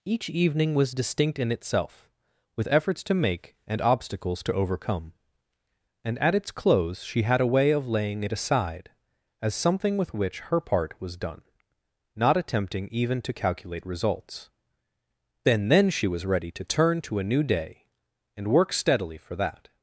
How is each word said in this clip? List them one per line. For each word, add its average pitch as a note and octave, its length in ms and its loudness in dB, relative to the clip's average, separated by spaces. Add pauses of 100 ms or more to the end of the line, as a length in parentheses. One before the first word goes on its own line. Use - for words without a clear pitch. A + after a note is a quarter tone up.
Each G#3+ 280 -4
evening D#3 420 2
was C#3 220 2
distinct C#3+ 480 -2
in A#2 100 0
itself, - 580 -4 (460)
with A2 160 -2
efforts D#3 340 2
to F#3+ 100 0
make G#2+ 420 -2 (100)
and A2 140 -2
obstacles G2+ 640 0
to F#2 100 -2
overcome; F2+ 600 -2 (920)
and A#2 140 -4
at E3 160 2
its - 180 -4
close F#2+ 500 2
she - 200 0
had B2 180 2
a B2+ 60 4
way C3+ 240 4
of C#3+ 180 -2
laying G#2 340 -2
it G2+ 80 -2
aside, F#2 600 -2 (500)
as A2 140 -2
something F#3+ 420 0
with F#3 160 -2
which G2+ 260 -2
her - 220 0
part E2+ 400 -2
was F2+ 160 -8
done, E2 240 -8 (760)
not C3 220 4
attempting G2+ 560 -2
even A#2+ 300 0
to A#2+ 100 -6
calculate F2 520 -4
results; - 680 -4 (920)
then G#2+ 240 2
then F#3 220 6
she - 180 0
was F2 180 -2
ready F2 280 0
to - 100 -10
turn E3 380 0
to G#2 180 -6
a F#2+ 80 -2
new C3+ 160 2
day, E2+ 460 -2 (480)
and G#2 100 -6
work D#3 240 4
steadily F#2+ 460 0
for - 180 -12
that. F2+ 340 -4 (140)